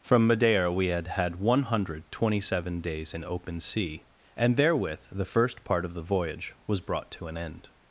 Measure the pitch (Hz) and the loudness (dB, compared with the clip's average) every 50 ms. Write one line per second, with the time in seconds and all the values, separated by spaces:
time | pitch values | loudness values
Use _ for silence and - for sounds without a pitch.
0 | _ - 131 117 113 113 117 110 117 113 110 98 90 87 90 95 95 90 87 87 | _ 4 4 6 6 6 4 4 4 4 4 4 4 2 2 2 2 2 0 0
1 | 82 85 - 98 90 87 85 87 98 113 123 139 135 104 117 104 98 87 78 78 | -2 -2 -2 -2 -2 -2 -2 0 2 2 2 2 2 2 0 0 0 -2 -6 -10
2 | - _ - - 117 110 107 104 98 - 95 90 87 90 87 85 82 85 78 78 | -10 _ -4 0 0 0 0 0 -2 -2 -2 -2 -2 -4 -6 -4 -4 -4 -6 -4
3 | 80 - - 85 82 82 87 87 - 87 85 82 - - - 113 98 78 78 - | -6 -8 -8 -8 -6 -6 -6 -6 -6 -6 -6 -4 -4 -2 -2 -2 -2 -2 -4 -10
4 | - _ _ _ _ _ _ - 117 123 120 123 143 165 170 131 95 80 78 - | -14 _ _ _ _ _ _ 0 2 2 4 4 4 4 4 2 0 -2 -4 -8
5 | - - - 98 92 - - 117 117 123 - - - - 98 87 87 85 85 87 | -12 -10 -6 -6 -6 0 2 2 2 2 -2 -10 -2 0 0 0 0 -4 -6 -8
6 | 80 87 98 92 87 80 76 85 - - - _ _ - 107 92 - - 87 78 | -2 0 0 0 0 -2 -4 -6 -10 -12 -12 _ _ -2 -2 -2 -2 -4 -4 -4
7 | - - - - 87 82 80 82 85 80 76 82 - - _ _ _ _ | -4 -8 -14 -10 -10 -8 -6 -6 -8 -8 -10 -12 -18 -20 _ _ _ _